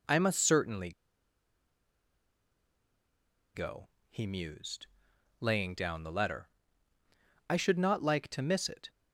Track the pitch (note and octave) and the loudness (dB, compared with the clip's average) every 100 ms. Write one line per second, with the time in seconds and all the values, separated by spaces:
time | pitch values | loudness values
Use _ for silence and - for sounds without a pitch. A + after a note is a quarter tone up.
0 | - D3+ F#3+ F3 - D#3 A#2 G2+ F2 - | 4 4 4 2 6 4 4 -4 -6 -10
1 | _ _ _ _ _ _ _ _ _ _ | _ _ _ _ _ _ _ _ _ _
2 | _ _ _ _ _ _ _ _ _ _ | _ _ _ _ _ _ _ _ _ _
3 | _ _ _ _ _ - - - G2+ _ | _ _ _ _ _ -8 -6 -8 -18 _
4 | _ - G#2+ F#2+ D#2+ D2+ - - - _ | _ -8 -4 -4 -6 -8 -12 -12 -16 _
5 | _ _ _ _ A2+ A2 F2+ F2+ F2 E2 | _ _ _ _ 0 2 0 -2 -2 -2
6 | D#2+ F2+ G2+ C2 - _ _ _ _ _ | -4 0 0 0 -10 _ _ _ _ _
7 | _ _ _ _ - F3 - F3 F#3 G#3 | _ _ _ _ -2 0 2 2 2 2
8 | D3+ D3+ - - C#3 F#3+ - - - _ | 2 0 -2 -4 0 0 -2 -8 -16 _
9 | _ | _